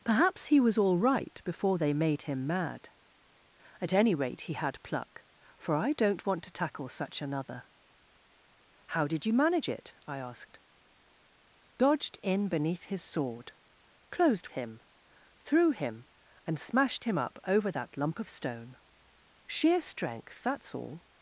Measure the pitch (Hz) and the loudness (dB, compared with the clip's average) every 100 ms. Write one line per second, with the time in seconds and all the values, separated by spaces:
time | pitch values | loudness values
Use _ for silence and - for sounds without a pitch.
0 | - 220 359 - - 294 240 220 196 175 | 2 4 4 2 4 6 6 6 4 4
1 | 240 262 - - - 170 196 185 147 147 | 4 2 -2 -8 -8 0 0 2 2 2
2 | 160 147 - 135 135 180 156 120 - _ | 2 0 -2 -4 -2 -2 -4 -6 -16 _
3 | _ _ _ _ _ _ - - 180 190 | _ _ _ _ _ _ -20 -8 2 4
4 | 226 156 127 - - 151 147 - - 139 | 4 4 0 -4 -8 -4 -4 -4 -6 -6
5 | - - - _ - - - 151 220 302 | -6 -16 -20 _ -20 -10 -2 0 0 2
6 | 214 180 - 180 - - 160 - 131 - | 2 0 -2 -4 -4 -6 -6 -4 -6 -6
7 | 139 - 143 139 135 123 - _ _ _ | -6 -6 -4 -4 -6 -12 -16 _ _ _
8 | _ _ _ _ _ _ _ _ - 165 | _ _ _ _ _ _ _ _ -6 -2
9 | 143 160 220 233 311 349 - 113 - - | 0 0 0 2 2 0 -2 -6 -10 -18
10 | - 139 127 120 - - _ _ _ _ | -12 -10 -8 -12 -18 -20 _ _ _ _
11 | _ _ _ _ _ _ _ - 269 294 | _ _ _ _ _ _ _ 2 2 4
12 | - - 202 190 202 165 156 175 - 190 | -2 -4 -2 0 0 0 0 -2 -6 -6
13 | - 170 131 117 - - _ _ _ _ | -2 -2 -4 -6 -14 -20 _ _ _ _
14 | _ - 339 202 - - 117 110 - _ | _ 2 4 4 -2 -8 -8 -10 -20 _
15 | _ - _ _ - 311 339 240 135 113 | _ -20 _ _ 0 2 4 2 -4 -6
16 | 123 _ _ - - 160 - 247 269 - | -16 _ _ -12 -4 -2 0 2 2 0
17 | 233 190 185 - - 202 208 143 123 - | -2 -2 -2 -6 0 2 2 -4 -6 -2
18 | 151 165 220 - 135 117 117 127 _ _ | -2 -2 -4 -4 -4 -6 -12 -18 _ _
19 | _ _ _ _ - - 311 349 - - | _ _ _ _ -8 0 2 2 0 -4
20 | 151 117 - - 240 277 - 123 120 160 | -4 -6 -12 -6 -4 -4 -6 -8 -8 -12
21 | _ _ | _ _